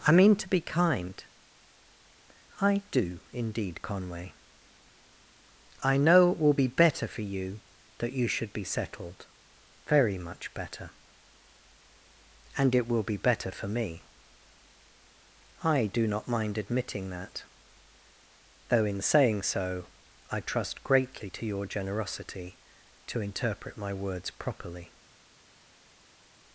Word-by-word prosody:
"I - - +9
mean 190 +5 +10
to 210 -2 -4
be 185 -2 +2
kind. 150 - 0 1.4
I 200 0 +3
do, 90 -9 0
indeed, 110 -7 -4
Conway. 90 -2 -7 1.5
I 135 0 +4
know 175 +5 +8
it 180 - -4
will 150 -2 +5
be 135 -2 +3
better 165 +4 +4
for 110 - -8
you 100 0 -5 0.4
that 120 +2 -3
you 125 -3 +1
should 110 -2 -2
be 105 - -4
settled, 85 0 -5 0.6
very 125 -10 +4
much 85 -1 -9
better. - - -9 1.7
And 135 -2 +4
it 125 -2 +3
will 115 -3 +1
be 105 0 -3
better 110 -6 +1
for 95 - -7
me. 105 -6 -4 1.6
I 145 -9 +3
do 115 +2 0
not 105 +3 -3
mind 110 -3 -1
admitting 105 -3 -3
that; 90 0 -9 1.3
though 115 -3 +4
in 100 -1 -2
saying 110 -5 +5
so 90 -2 -1 0.4
I - - -2
trust - - -3
greatly 130 -7 +1
to 115 - -7
your 100 -1 -3
generosity 95 -2 -5 0.5
to 120 - -3
interpret 105 +2 -4
my 100 -1 -4
words 95 -2 -5
properly." 85 0 -9
110 Hz, 120 wpm, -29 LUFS, 95-130 Hz, 1.7 s, mean